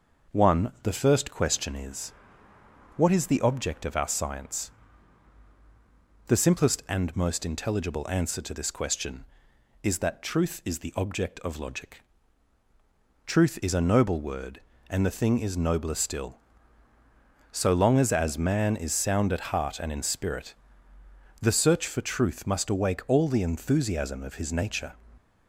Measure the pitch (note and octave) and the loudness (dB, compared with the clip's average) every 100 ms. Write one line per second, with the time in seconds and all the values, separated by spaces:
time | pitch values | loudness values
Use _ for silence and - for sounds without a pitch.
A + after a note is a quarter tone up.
0 | _ _ _ G2+ G2+ E2+ G2+ - - F2+ | _ _ _ 4 6 6 2 -2 -4 2
1 | C#3 C#3 - - D#2+ - - C#2 C2+ C2+ | 4 4 2 -2 0 0 -4 -8 -10 -12
2 | - - - - - - - - - - | -14 -16 -20 -20 -20 -20 -20 -20 -16 0
3 | E3+ F#3+ C#3 C#3+ A#2+ C3 F2+ D#2 D#2+ D#2 | 2 4 2 2 2 0 -6 -4 -4 -2
4 | C#2+ - C#2+ C#2 C#2 - - - - - | -2 -4 -4 -6 -8 -10 -10 -16 -20 -20
5 | _ _ _ - - _ - - _ _ | _ _ _ -20 -20 _ -20 -20 _ _
6 | _ _ - A#2+ E3+ F3 C3+ - - F#2+ | _ _ 0 4 4 4 2 0 -2 -2
7 | F2+ F#2 F2 - E2+ D#2+ - G#2 F2 D2+ | 0 0 0 0 -6 -4 -2 -2 -2 -6
8 | C#2+ F#2 E2+ - - D2+ D2 - C#2+ - | -2 -2 -2 -4 -8 -8 -8 -6 -4 -4
9 | C#2+ B1+ - - _ _ _ _ G#2+ F2+ | -6 -10 -18 -20 _ _ _ _ -2 0
10 | F2 - - D#3+ F3 - - E2 E2+ - | -2 -4 -4 0 0 -2 -8 -6 -6 -4
11 | F#2+ F#2+ F2+ - F2 D#2 C#2 B1+ - - | -4 -2 -6 -4 -8 -6 -8 -10 -16 -20
12 | _ _ _ _ _ _ _ _ _ _ | _ _ _ _ _ _ _ _ _ _
13 | _ _ - E3 E3 - F#2 F2+ E2+ A2+ | _ _ 0 4 4 2 -2 2 4 4
14 | A2 E2 D2 C2+ B1+ C2+ _ _ _ F#2+ | 4 0 -4 -8 -10 -14 _ _ _ 0
15 | F#2+ - A2+ A#2 G#2 F2 E2 E2+ D#2+ D2+ | 0 0 0 0 0 0 0 0 -2 -4
16 | - D2 C2+ - _ _ _ _ _ _ | -4 -4 -8 -14 _ _ _ _ _ _
17 | _ _ _ _ _ - G2+ F2+ G#2 C3 | _ _ _ _ _ 0 2 4 6 6
18 | A#2+ F2 D#2+ D2+ E2+ G#2 G#2+ G#2+ D#2 - | 4 2 0 0 0 2 0 0 -2 -2
19 | - G2 G2+ F2 - F#2 C#2+ - E2 D2 | 0 2 2 0 -2 -2 -2 -6 -6 -4
20 | - - F2 - - - - - - - | -6 -4 -4 -6 -10 -20 -20 -20 -20 -20
21 | - - - - A2+ - D3+ E3+ - - | -20 -20 -20 0 0 4 4 2 0 -6
22 | - - G#2+ - - F#2+ - F#2+ G2 F2+ | -6 0 0 0 -2 -2 0 0 0 -2
23 | - C3+ D#3+ B2+ F2 E2 - D3+ A#2 D#2+ | 2 2 4 2 0 -2 0 0 2 -2
24 | C2+ C2+ C2+ - D#2 E2 G#2+ - D2 - | -4 -6 -10 -8 -4 -2 -2 -4 -8 -16
25 | - - _ _ | -20 -20 _ _